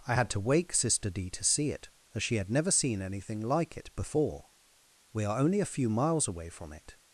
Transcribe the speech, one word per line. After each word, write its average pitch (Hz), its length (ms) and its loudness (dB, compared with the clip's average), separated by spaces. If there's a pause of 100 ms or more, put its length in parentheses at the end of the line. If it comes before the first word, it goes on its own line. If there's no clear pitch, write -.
I 120 80 4
had 120 160 2
to 104 100 -2
wake 147 320 2
Sister - 380 2
D 90 200 -4
to - 140 -8
see - 280 2
it, - 180 -10 (240)
as 110 80 -2
she - 140 0
had 98 140 -2
never 156 220 2
seen 110 300 2
anything 98 400 -6
like 131 340 0
it - 200 -14
before. 113 540 -2 (640)
We 110 120 -2
are 104 140 0
only 175 220 4
a - 160 -4
few 123 140 2
miles 143 360 2
away 85 240 -8
from 78 220 -14
it. - 240 -18 (180)